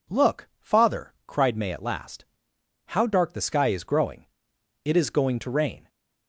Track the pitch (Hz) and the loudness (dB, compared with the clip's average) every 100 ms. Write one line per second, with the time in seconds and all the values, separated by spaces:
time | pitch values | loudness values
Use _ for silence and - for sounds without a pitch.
0 | _ 214 269 - - _ - 214 226 95 | _ 2 2 0 -20 _ 0 2 4 0
1 | - _ - - 135 110 101 85 110 92 | -10 _ -8 0 0 0 -4 -4 -6 -6
2 | - - _ _ _ _ _ _ - - | -8 -20 _ _ _ _ _ _ -6 -2
3 | 233 196 170 - - 147 135 92 - 147 | 2 2 0 -4 -4 0 0 0 -2 0
4 | 107 60 _ _ _ _ _ _ 147 160 | 0 -6 _ _ _ _ _ _ 0 0
5 | 156 - 135 123 127 135 147 78 _ _ | 2 0 0 -2 -2 -2 -2 -6 _ _
6 | _ _ | _ _